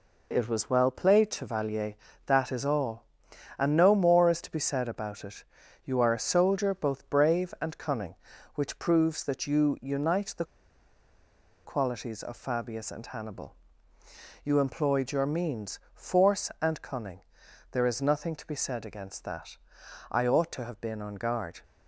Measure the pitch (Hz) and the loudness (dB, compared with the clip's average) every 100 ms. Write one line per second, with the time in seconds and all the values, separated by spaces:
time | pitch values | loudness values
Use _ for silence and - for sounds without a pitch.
0 | _ _ _ 127 117 110 - 127 127 - | _ _ _ -2 0 -4 0 2 2 2
1 | 185 208 214 - 110 110 107 107 107 104 | 4 4 4 -4 -6 -4 -2 -4 -4 -8
2 | - - - 135 127 127 139 151 127 110 | -20 -20 2 2 2 -4 0 0 -2 -6
3 | _ _ _ - - - 139 151 185 208 | _ _ _ -20 -18 -2 2 6 6 6
4 | 175 175 175 170 - 156 - 135 123 110 | 6 6 6 2 -4 -6 -2 -2 -4 -4
5 | 107 104 101 - _ _ - _ - 127 | -8 -8 -12 -14 _ _ -20 _ -2 2
6 | 120 117 - 175 185 196 202 190 147 135 | 4 2 2 4 4 2 0 0 -2 -2
7 | _ 143 151 170 180 - 156 - - 127 | _ 4 6 4 -2 -6 -8 -6 -4 -4
8 | 90 - - - - - 143 - - 165 | -4 -10 -20 -20 -10 -4 -4 -4 2 4
9 | 160 156 - 131 - 147 147 - 135 139 | 2 -2 -6 -4 0 2 2 0 -4 -2
10 | 151 190 202 - 170 _ _ _ _ _ | 0 0 -4 -8 -8 _ _ _ _ _
11 | _ _ _ _ _ _ - 147 131 120 | _ _ _ _ _ _ -6 -2 -2 -2
12 | 120 107 - 120 - 120 120 110 - 78 | -8 -8 -10 -10 -4 -4 -4 -10 -10 -12
13 | 117 117 110 98 73 - _ _ _ _ | -10 -10 -10 -10 -14 -16 _ _ _ _
14 | - - - - 147 143 139 - 147 139 | -20 -20 -20 -12 0 0 0 0 0 0
15 | 127 139 139 160 175 117 104 - _ - | 0 -2 -2 -2 -2 -4 -8 -12 _ -20
16 | - 180 190 202 - - 160 156 - 127 | 0 4 4 2 -6 -2 -2 -2 -6 -8
17 | 104 90 _ _ - - _ 127 123 113 | -8 -12 _ _ -20 -20 _ 0 0 2
18 | 139 147 165 156 - 147 - 123 107 104 | 0 0 -2 -8 -8 -8 -6 -6 -8 -12
19 | 95 - - 82 - - _ - - - | -12 -10 -10 -10 -12 -20 _ -20 -20 -20
20 | - 123 123 139 170 - 117 117 113 107 | -4 -2 2 2 2 -6 -8 -6 -6 -6
21 | 104 101 117 120 87 - _ _ | -8 -4 -4 -2 -6 -12 _ _